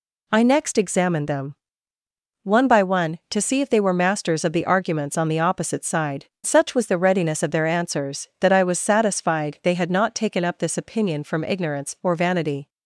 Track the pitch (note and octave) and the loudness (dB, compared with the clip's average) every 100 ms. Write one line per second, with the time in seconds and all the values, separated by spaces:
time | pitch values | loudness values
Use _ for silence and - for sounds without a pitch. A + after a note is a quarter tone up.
0 | _ _ _ G#3+ A#3+ D4 - - F3+ - | _ _ _ 2 4 2 2 -2 0 0
1 | F3+ E3 D3 C#3+ C#3 - _ _ _ _ | 0 0 -2 -6 -6 -14 _ _ _ _
2 | _ _ _ _ G3 G#3+ C4 A3 F#3 F#3 | _ _ _ _ 0 2 6 4 4 0
3 | E3 E3 _ G#3+ - C4+ C#4 A3 G3 F3+ | 0 -4 _ -4 0 -2 2 2 2 2
4 | F3+ G#3 - D#3+ F3 E3 - F#3 F3+ D#3 | 0 0 -2 0 0 -2 0 0 0 -4
5 | C#3+ - D#3+ D#3+ E3+ F#3 E3 C#3+ - E3+ | -2 -2 0 0 0 -2 -4 -6 -4 -2
6 | D3+ C#3+ - _ - D4+ D#4+ B3+ A3+ F3+ | -2 -6 -12 _ 2 2 2 -2 -2 2
7 | F#3+ F#3+ E3 D#3 D#3 D#3+ D#3+ F3 F3 D#3+ | 2 2 0 -2 -2 0 0 -2 -2 -4
8 | C#3 D3 - _ F#3 F#3+ F3+ F3 - G#3 | -6 -8 -14 _ 2 4 2 0 0 2
9 | A3 - - D#3+ D3+ - F3+ F3 F3 F#3 | 2 -2 -2 -2 -4 -2 -2 0 0 0
10 | A3 - G#3+ F#3+ F3 - E3 - - A3+ | 0 -2 -4 -2 -4 -2 -4 -4 -6 -2
11 | G#3 D3+ D3 E3 - F#3 E3 C#3+ C#3 - | -2 -2 -4 -4 -4 -4 -2 -4 -8 -4
12 | F#3 E3+ F3 F3+ D3+ C#3+ C#3+ _ | -2 0 0 0 -2 -6 -8 _